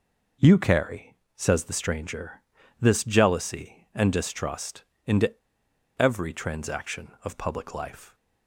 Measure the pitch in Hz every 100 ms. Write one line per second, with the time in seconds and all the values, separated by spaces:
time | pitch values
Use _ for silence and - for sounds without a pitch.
0 | _ _ _ _ 151 196 - 82 - 87
1 | - _ _ - - 85 - - - 78
2 | - 78 82 - _ _ _ _ 117 104
3 | 113 107 104 85 - 82 78 - _ -
4 | 104 87 - - 78 73 - - _ _
5 | - 104 113 - _ _ _ _ _ -
6 | 131 110 82 80 - 78 78 73 - -
7 | 87 _ - - - 78 - 76 73 -
8 | - _ _ _